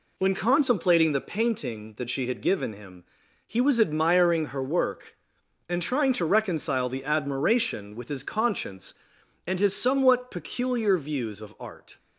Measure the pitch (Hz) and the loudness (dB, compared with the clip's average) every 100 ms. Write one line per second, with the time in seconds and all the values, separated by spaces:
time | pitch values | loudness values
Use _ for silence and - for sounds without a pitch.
0 | _ _ 190 185 208 302 277 214 180 170 | _ _ 0 2 2 4 4 2 4 4
1 | 160 139 - 202 233 220 131 107 107 107 | 4 0 -4 -2 0 0 -4 -6 -10 -8
2 | 123 - 123 113 143 185 127 104 98 92 | -4 -2 -2 -2 -2 -2 -4 -8 -12 -16
3 | - _ _ _ _ 226 262 240 185 156 | -20 _ _ _ _ 0 2 4 2 2
4 | 160 180 175 165 139 139 131 170 117 95 | 4 4 4 2 -2 -4 0 0 0 -4
5 | - _ _ _ _ _ - 175 - 262 | -16 _ _ _ _ _ -6 -4 -2 0
6 | 269 254 160 208 208 160 - 135 127 131 | 0 0 2 2 2 -2 -2 -2 -2 -4
7 | 131 151 143 135 160 240 - 110 101 107 | -2 -2 -2 -2 2 2 0 -4 -8 -10
8 | 117 143 - 214 233 202 107 95 - - | -6 -6 -4 0 0 -2 -6 -10 -14 -16
9 | _ _ _ _ - 180 196 - 247 277 | _ _ _ _ -6 0 2 4 2 4
10 | 262 247 - 175 - - 254 247 214 180 | 4 4 0 -10 -8 -4 -2 0 2 2
11 | 143 143 113 101 104 101 117 80 - - | 0 -2 -2 -6 -12 -10 -12 -12 -18 -20
12 | _ | _